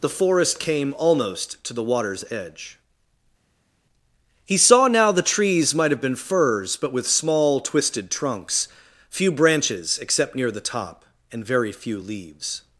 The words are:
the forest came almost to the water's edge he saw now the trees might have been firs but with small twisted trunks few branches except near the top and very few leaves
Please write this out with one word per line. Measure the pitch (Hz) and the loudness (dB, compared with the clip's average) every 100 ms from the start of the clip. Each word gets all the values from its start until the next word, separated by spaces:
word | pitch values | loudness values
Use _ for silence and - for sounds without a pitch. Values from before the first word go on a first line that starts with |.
the | 147 | -4
forest | - 185 185 156 - | 0 2 4 2 0
came | - 151 139 143 | -2 -2 -2 0
almost | 160 156 104 90 - - | 2 4 0 -6 -12 -12
to | - | -10
the | 117 | -6
water's | 113 123 104 95 - | -2 0 -2 -6 -8
edge | 113 85 - - - _ _ _ _ _ _ _ _ _ _ _ _ _ _ _ _ | -10 -10 -14 -20 -20 _ _ _ _ _ _ _ _ _ _ _ _ _ _ _ _
he | - 190 | -2 2
saw | - 247 262 | 6 8 6
now | 226 214 | 4 4
the | 180 | 4
trees | - - 202 175 139 | 0 0 2 2 2
might | 151 156 | 2 0
have | 127 | 0
been | 131 127 | -2 -4
firs | - 185 139 107 92 - | -2 2 2 2 -4 -6
but | 143 | -4
with | 127 120 | -4 -2
small | - 156 156 147 139 | -2 2 2 2 2
twisted | - 151 - 113 92 | 0 0 0 -6 -8
trunks | - 143 104 - - - - _ _ _ | -6 -4 -6 -4 -6 -6 -12 _ _ _
few | - 190 | -2 0
branches | 147 160 156 - 98 82 - | 4 4 4 0 -4 -6 -6
except | 113 - 143 | -2 -2 0
near | 135 123 | -2 -4
the | 104 | -4
top | - 120 90 - _ _ _ | -6 -6 -8 -14 _ _ _
and | 117 | -12
very | 104 127 110 | -2 0 0
few | 98 120 104 | -6 -8 -8
leaves | 92 107 85 73 - - _ | -8 -10 -12 -12 -10 -10 _